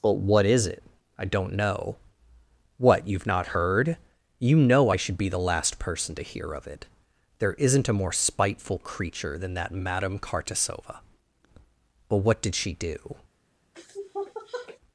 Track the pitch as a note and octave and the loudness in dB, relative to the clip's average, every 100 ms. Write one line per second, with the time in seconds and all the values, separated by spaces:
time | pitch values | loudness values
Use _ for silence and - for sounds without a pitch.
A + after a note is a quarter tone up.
0 | G#2+ G2+ G2 G#2 G2+ B2 G2 - - _ | 2 0 4 4 6 4 2 -6 -18 _
1 | _ - F#2+ G2+ F#2+ G2 G#2 F#2+ - - | _ -10 -4 -2 -2 -2 -2 -2 -6 -10
2 | - _ _ - _ _ _ _ B2+ - | -18 _ _ -20 _ _ _ _ 4 4
3 | - F#2+ A2 F2+ F2+ F2+ F2 G2 D3+ E3 | 2 -2 0 -2 0 0 2 2 0 -4
4 | _ _ _ _ B2 D#3 B2+ C3 B2 F#2+ | _ _ _ _ 4 6 8 6 6 2
5 | - F#2 G2 F2+ F2+ E2 - - - E2 | -2 -2 -2 0 0 0 -2 -4 -6 -6
6 | - D2 - - D#2 D2 - D2 - _ | -6 -8 -10 -10 -10 -10 -12 -16 -18 _
7 | _ _ _ _ G2+ - C3+ C3+ B2 G2+ | _ _ _ _ -2 2 4 4 2 0
8 | F#2 - - - G2+ - - F#2 - - | 0 0 -2 0 0 0 -6 -6 -6 -6
9 | E2+ - E2 D2+ F#2 F2+ F2+ F#2+ F#2 F#2 | -6 -6 -8 -6 -6 -6 -6 -6 -4 -2
10 | F#2+ G2 - F2 - F#2+ - G1+ - - | -4 -6 -6 -6 -4 -4 -4 -6 -14 -20
11 | _ _ _ _ _ - _ _ _ _ | _ _ _ _ _ -20 _ _ _ _
12 | _ G#2 G#2 A2 G#2 - G2 E2+ E2+ D2 | _ 2 2 2 -2 -4 -6 -6 -6 -8
13 | - - _ _ _ _ _ - E4+ G4+ | -12 -16 _ _ _ _ _ -20 -18 -16
14 | G4 G4+ G4 A4 A4 B4 B4 - _ | -12 -10 -10 -12 -12 -12 -12 -20 _